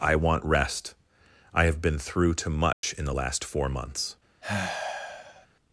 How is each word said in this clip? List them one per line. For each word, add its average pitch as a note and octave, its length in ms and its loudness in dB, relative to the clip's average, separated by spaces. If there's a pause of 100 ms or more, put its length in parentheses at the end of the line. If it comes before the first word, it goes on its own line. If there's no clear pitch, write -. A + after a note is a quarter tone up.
I D#2 140 4
want D#2+ 280 2
rest; D2 520 0 (580)
I E2 120 6
have D#2+ 140 2
been D#2+ 200 2
through F2 340 2
too - 160 -2
much D#2 440 0
in D#2 120 -6
the C#2 80 -2
last B1+ 320 -2
four C#2+ 260 -2
months." B1+ 460 -6 (1600)